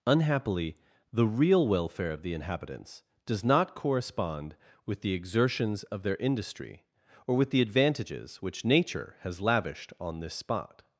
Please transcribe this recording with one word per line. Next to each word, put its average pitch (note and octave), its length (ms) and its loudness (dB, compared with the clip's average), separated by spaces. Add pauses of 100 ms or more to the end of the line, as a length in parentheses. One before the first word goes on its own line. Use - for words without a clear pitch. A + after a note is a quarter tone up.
Unhappily B2+ 680 2 (380)
the A2+ 140 4
real D3+ 400 4
welfare F2 440 0
of D2+ 120 -8
the F2 100 -4
inhabitants D#2 680 -8 (240)
does G#2+ 160 -2
not C#3+ 320 4
correspond E2+ 800 -4 (300)
with G#2 180 -6
the G2+ 100 0
exertions G#2 720 0
of G2 200 -10
their G2 120 0
industry, A2 720 -6 (420)
or B2 80 2
with C3+ 140 4
the C3 100 4
advantages A#2 800 0
which - 280 -8
nature C3 580 2
has F2+ 180 -6
lavished G2+ 600 0
on E2 200 -6
this E2 160 -8
spot. - 480 -8 (180)